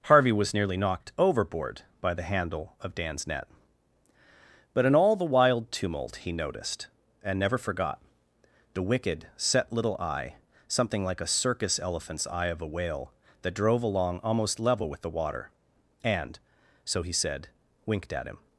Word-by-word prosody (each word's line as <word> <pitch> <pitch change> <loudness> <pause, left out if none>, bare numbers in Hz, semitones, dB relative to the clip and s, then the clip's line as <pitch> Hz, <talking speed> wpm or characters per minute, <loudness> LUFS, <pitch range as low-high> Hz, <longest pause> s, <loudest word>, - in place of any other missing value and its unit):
Harvey 145 -5 +10
was 105 -1 +2
nearly 100 -3 +1
knocked 95 -2 -1
overboard - - +2 0.2
by 90 - +1
the 90 0 -6
handle 85 -4 -3
of - - -8
Dan's - - -4
net. - - -4 1.3
But 130 - +4
in 135 +2 +7
all 210 +7 +8
the 180 -4 -1
wild 125 -5 +5
tumult 85 -9 -4
he 90 - -7
noticed, 85 -1 -5 0.4
and 95 0 -1
never 100 +7 +2
forgot, 95 -7 -3 0.7
the 95 - -3
wicked, 120 +7 -1
set - - +3
little 115 -3 0
eye - - -4 0.3
something 110 -5 +1
like 95 -1 -3
a - - -5
circus 110 -6 +3
elephant's 80 -3 -4
eye 90 0 -2
of 85 -1 -3
a 80 - -6
whale 85 +2 -5 0.3
that 90 -1 -4
drove 115 +4 +3
along 90 -5 0
almost 110 -1 +1
level 125 -5 +2
with 70 - -10
the 85 - -5
water, 80 0 -4 0.5
and, - - -1 0.5
so 90 - 0
he 90 +1 -8
said, 85 - 0 0.4
winked 105 -3 -2
at - - -5
him. - - -13
100 Hz, 165 wpm, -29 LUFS, 90-115 Hz, 1.3 s, Harvey